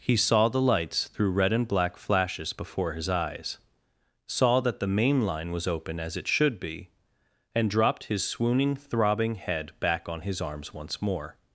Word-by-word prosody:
He 125 -2 +3
saw 110 +1 +5
the 130 +3 0
lights 115 -11 +2
through 100 -3 -1
red 95 +2 +4
and 120 +1 +1
black 90 -4 +1
flashes 95 -5 0
before 85 - -4
his 80 +3 -5
eyes, 90 -2 -2 0.7
saw 125 0 +4
that 125 -2 -1
the 100 - -2
main 120 +7 +3
line 85 -4 -3
was 85 0 -4
open 80 -1 -3
as 80 0 -5
it - - -5
should 150 -6 +4
be 80 +1 -9 0.6
and 115 -2 +2
dropped 110 +2 +2
his 105 -3 -1
swooning, 130 +4 +1
throbbing 115 -4 +1
head 85 -6 -4
back 85 +1 0
on 85 -1 -6
his 95 +3 -4
arms 75 -1 -7
once 75 +1 -7
more. 95 -8 -4
100 Hz, 180 wpm, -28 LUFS, 85-115 Hz, 0.7 s, saw